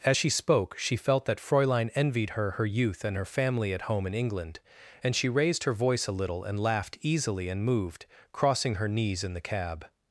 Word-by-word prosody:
As 135 0 +5
she - - +3
spoke - - +3
she 125 - 0
felt 135 +4 +2
that - - 0
Fräulein 130 -6 +3
envied 125 -8 +1
her 100 -1 -2
her 110 +3 -1
youth 105 -3 -1
and 105 -2 -2
her 95 -1 -3
family 125 -7 0
at 95 - -5
home 100 -4 -2
in 95 - -6
England 100 -8 -4 0.4
and 125 -1 +1
she 130 - +3
raised 150 +6 +2
her 135 - +1
voice 120 +1 +1
a - - -2
little 95 -2 -4
and 100 0 -5
laughed 105 -3 -1
easily 115 - -1
and 95 +2 -4
moved, 110 -9 -1 0.3
crossing 135 -4 +2
her 105 +2 -2
knees 105 -4 -1
in 95 -2 -5
the 85 - -8
cab. 85 -5 -5
110 Hz, 215 wpm, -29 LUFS, 95-125 Hz, 0.4 s, As